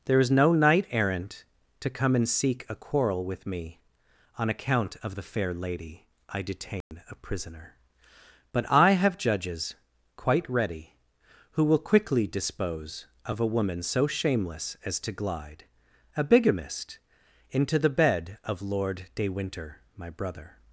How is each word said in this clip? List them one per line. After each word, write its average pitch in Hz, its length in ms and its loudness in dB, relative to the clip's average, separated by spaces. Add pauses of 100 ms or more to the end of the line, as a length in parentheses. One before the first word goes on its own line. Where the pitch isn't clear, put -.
There 131 140 6
is 127 120 4
no 139 220 6
knight 160 360 4
errant 98 560 -2 (340)
to 135 100 -4
come 131 260 0
and 120 120 2
seek 127 400 -2
a 110 80 -8
quarrel 104 480 -2
with 92 220 -6
me 85 340 -6 (580)
on 113 120 0
account 113 540 -2
of 98 120 -6
the 95 80 -8
fair 95 300 -2
lady 85 540 -8 (220)
I 101 120 -4
detain 92 600 -8 (100)
a - 60 -12
prisoner; 85 600 -8 (760)
but 120 180 0
I 165 220 6
have 190 240 2
judges 90 580 -2 (400)
quite 135 340 0
ready 95 460 -2 (580)
who 156 120 2
will 151 140 4
quickly 143 480 2
dispose 82 800 -6 (180)
of 107 160 -6
a 113 60 2
woman 101 360 0
so 131 240 0
shameless 104 800 -2
as 95 160 -4
to - 100 -6
glide, 80 540 -6 (500)
a 151 80 -2
bigamist, 147 760 2 (520)
into 143 260 0
the 147 120 2
bed 104 560 0
of 98 160 -4
Lord 98 460 -2 (100)
de 104 100 -2
Winter, 92 540 -6 (160)
my 85 120 -12
brother. 85 500 -10 (140)